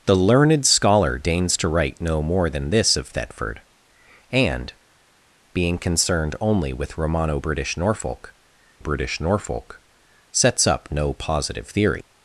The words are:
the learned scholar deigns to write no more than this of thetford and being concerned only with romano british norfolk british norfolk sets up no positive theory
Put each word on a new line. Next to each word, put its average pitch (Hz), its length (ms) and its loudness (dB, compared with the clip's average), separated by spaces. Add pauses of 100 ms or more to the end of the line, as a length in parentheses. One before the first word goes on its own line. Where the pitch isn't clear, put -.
the 98 80 6
learned 135 500 6
scholar 95 540 4
deigns 87 380 0
to - 100 -2
write 78 340 0
no 80 220 0
more 85 260 0
than 71 220 -4
this 107 260 2
of 69 120 -8
thetford - 520 -8 (680)
and 76 420 0 (800)
being 87 240 0
concerned 82 640 -2
only 98 320 0
with 67 240 -8
romano 80 420 -2
british 71 400 -4
norfolk 82 560 -4 (460)
british 73 420 -4
norfolk 78 600 -4 (540)
sets - 340 2
up - 240 -2
no 73 220 0
positive - 560 -4
theory 101 340 0 (220)